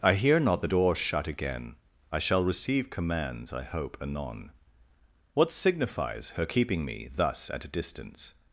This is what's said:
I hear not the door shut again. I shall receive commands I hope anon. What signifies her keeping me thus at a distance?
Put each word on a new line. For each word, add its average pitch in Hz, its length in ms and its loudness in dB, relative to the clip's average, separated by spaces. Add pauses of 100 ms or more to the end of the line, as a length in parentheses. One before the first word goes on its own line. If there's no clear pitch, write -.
I 98 120 6
hear 139 240 4
not 101 240 4
the 82 80 -2
door 90 320 4
shut - 320 -2
again. 64 480 -6 (360)
I 80 60 -2
shall 92 260 2
receive 131 460 2
commands 73 640 -4
I 64 80 -4
hope 71 400 -6
anon. 67 480 -6 (880)
What 165 160 6
signifies 95 840 0
her 85 100 0
keeping 110 380 2
me 58 320 -8
thus - 360 0
at - 120 -6
a - 40 -10
distance? - 680 -6 (180)